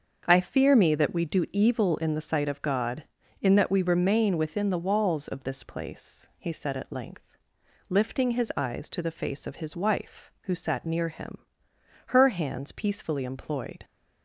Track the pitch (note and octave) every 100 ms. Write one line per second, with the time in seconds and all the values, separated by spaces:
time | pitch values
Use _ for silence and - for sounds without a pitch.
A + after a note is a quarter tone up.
0 | _ _ - F3+ - C4+ C4+ C4 E3+ D3+
1 | D3+ E3+ E3 F#3+ E3 G3+ A3 A#3 G3 -
2 | D#3+ D3+ - D3+ D3 C#3 D3+ C3 A#2+ C#3+
3 | - _ _ _ G3 G3+ - G3 F3+ F3
4 | F#3 A3 G#3+ E3+ D#3 G#3 G#3 F3 F3+ G#3
5 | G#3 D#3 - C3+ C3+ C3 - - D#2 -
6 | - - - _ E3+ D#3+ D3 C3 - C3
7 | G#2+ - _ _ _ _ _ _ _ F#3+
8 | G#3+ - B3+ A#3+ A#3 - C3 C3+ - -
9 | E3 - D3+ C#3 C3 - D#3 E3+ G3+ F3+
10 | - - - _ - - - B2+ D#3+ E3
11 | E3 - G1+ - _ _ _ _ _ _
12 | - B3+ C4+ F3+ C#3+ B2+ C#3 - G3+ -
13 | - C#3+ B2+ C3 - C#3+ A#2 - - _
14 | _ _